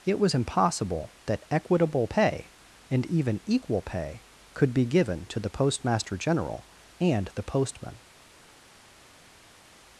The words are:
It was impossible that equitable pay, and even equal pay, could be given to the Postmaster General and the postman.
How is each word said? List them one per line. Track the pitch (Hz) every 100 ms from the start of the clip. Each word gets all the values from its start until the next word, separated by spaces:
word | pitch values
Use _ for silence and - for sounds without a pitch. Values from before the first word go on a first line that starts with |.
It | - 202
was | 202
impossible | 131 117 - 180 - 98 82 78 -
that | - 208 -
equitable | 156 - 175 165 147
pay, | 113 - 196 - - - - - -
and | 131 -
even | 165 127 104
equal | - 247 - 104
pay, | - 92 73 110 - - -
could | - 143
be | 123
given | 120 165 151 82 90
to | 113
the | 101
Postmaster | - 139 - 127 113 - 92
General | - 165 76 58 - - - -
and | 175 117 92
the | -
postman. | - 135 135 - - - - - - - - - - - - - - - - - - - - - -